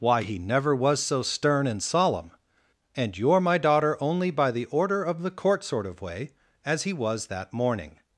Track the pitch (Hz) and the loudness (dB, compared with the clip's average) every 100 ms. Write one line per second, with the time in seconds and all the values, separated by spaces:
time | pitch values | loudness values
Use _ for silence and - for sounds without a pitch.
0 | 117 120 104 98 92 135 143 131 135 147 | 4 2 0 -6 0 0 2 2 2 0
1 | - 135 120 - 147 143 139 107 - 170 | 0 -2 -2 0 2 2 0 -2 0 2
2 | 185 95 82 _ _ _ _ _ _ - | 2 0 -8 _ _ _ _ _ _ -6
3 | 117 90 123 185 180 175 151 151 151 151 | -4 0 2 4 4 2 4 4 2 0
4 | 143 180 180 151 135 117 117 147 196 202 | 0 0 0 2 0 0 -2 -2 0 0
5 | 170 165 180 185 190 202 - 123 98 85 | -2 -4 -6 -2 0 0 0 -4 -4 -8
6 | 92 87 143 _ _ _ 139 156 196 175 | -10 -8 -10 _ _ _ -4 -2 -2 -2
7 | 110 110 - 92 95 117 123 110 76 78 | -2 -2 -6 -8 -8 -2 0 -2 -8 -18
8 | _ | _